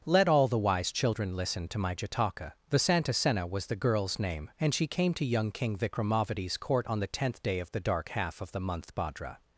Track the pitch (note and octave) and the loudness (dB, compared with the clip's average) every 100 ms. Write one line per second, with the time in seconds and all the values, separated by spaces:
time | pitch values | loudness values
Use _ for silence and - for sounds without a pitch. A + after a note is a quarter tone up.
0 | - F#3 F3+ D3+ C3+ A#2 G2+ F#2 F2+ - | 6 6 8 8 6 4 4 2 0 0
1 | B2 G#2+ G2 F#2 F#2 - F2 G#2+ F#2 F2+ | 0 2 -2 -2 -2 -4 -4 -2 -2 -2
2 | G#2+ - G#2 - D2+ - _ C#3+ - F3 | -4 -2 -2 -2 -14 -14 _ 0 4 2
3 | - - D3+ G#2+ F2 G2 - G#2 B2 G#2+ | 2 0 2 0 -2 -4 -4 -2 2 2
4 | G2 - G2 D#2+ D#2 _ D#3 - D#3+ - | 0 -2 -4 -4 -8 _ -2 0 -2 0
5 | F3+ E3+ C3+ A#2 G#2+ - A#2 G2+ A2 - | 0 0 0 0 0 -2 -4 -2 -2 0
6 | G#2 A2 G#2+ G2 F2+ - - C3 A#2 A2 | 0 2 0 -2 -4 -8 -2 -2 0 -2
7 | G2 - C3+ - A2+ F#2 F2+ G#2 G2 E2+ | -2 -2 -4 -2 -4 -4 -4 -4 -2 -2
8 | - A2 F2 - F#2+ G2 F#2 E2+ - - | -2 -4 -4 -6 -8 -6 -4 -4 -6 -6
9 | E2 - C#2 - _ | -6 -6 -12 -12 _